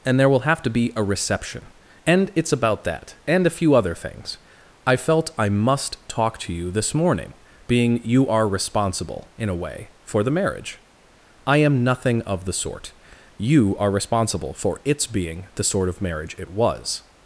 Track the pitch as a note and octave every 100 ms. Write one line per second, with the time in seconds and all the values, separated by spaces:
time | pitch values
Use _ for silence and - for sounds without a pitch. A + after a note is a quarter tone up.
0 | C3+ C3 C3+ C3+ D3+ D#3+ C3 A#2 A#2+ A2+
1 | G2+ F#2+ - G2+ - - - - - -
2 | - F3+ F#3+ E3 D#3 C#3 A#2 G2+ F2+ D#2
3 | - - - F3+ E3+ - D#3+ C3 F#2 E2+
4 | - - - - _ - - _ - B2+
5 | - D#3+ D#3+ - G#2 G2+ A2+ C#3 - -
6 | - - A2 - - E2+ F2 G2+ G2 D3+
7 | E3+ F#2+ - - - - - A#2+ A#2+ A#2
8 | A2+ B2 C3+ A2 A2 F#2+ - G#2+ G2+ -
9 | E2+ G#1+ - - A2 E2+ D#2 - - _
10 | - A2 A2+ D#3 G3 - - - _ _
11 | _ _ _ - C3 D3 D3 C3+ B2 B2
12 | C3 A#2 A2 F#2+ F#2 - - - - -
13 | - - - - A2 D#3 G2+ - G2+ G2
14 | - A#2 A2+ F2+ C#2 - G2 - C#3 D3
15 | - A2 E2+ E2 F#2 - - G2+ F#2 F2
16 | F#2+ D#2+ E2+ - F2 G2 A2+ A#1+ A#1 -
17 | - _